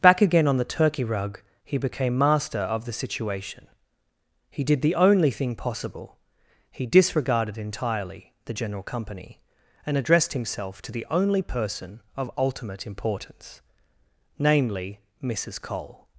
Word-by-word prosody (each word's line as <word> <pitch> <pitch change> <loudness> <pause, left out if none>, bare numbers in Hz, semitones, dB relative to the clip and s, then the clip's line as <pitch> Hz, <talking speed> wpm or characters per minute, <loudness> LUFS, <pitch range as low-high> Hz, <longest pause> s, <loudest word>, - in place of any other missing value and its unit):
Back 180 0 +10
again 170 -7 +6
on 135 -2 +4
the 125 - +1
Turkey 155 -4 +1
rug 100 -4 -4 0.2
he 140 - -2
became 130 -2 -1
master 145 -4 +3
of 110 +4 -2
the 120 - -6
situation. 100 -4 -5 0.8
He 140 - -4
did 150 -1 +2
the 155 +4 +3
only 185 -3 +6
thing 125 -2 -3
possible: - - -7 0.5
he 130 - -5
disregarded 120 - +4
entirely 105 -3 -5
the 115 - -6
general 105 -3 -5
company 105 -4 -9 0.4
and 145 -1 0
addressed 170 +4 +5
himself 100 - -5
to - - -9
the 115 - -5
only 195 +4 +2
person 105 - -5 0.2
of 135 -2 -4
ultimate 125 -7 -3
importance 105 0 -7 0.8
namely, 105 -10 +1 0.2
Missus 115 -7 -4
Cole. - - -9
120 Hz, 135 wpm, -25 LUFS, 105-150 Hz, 0.8 s, Back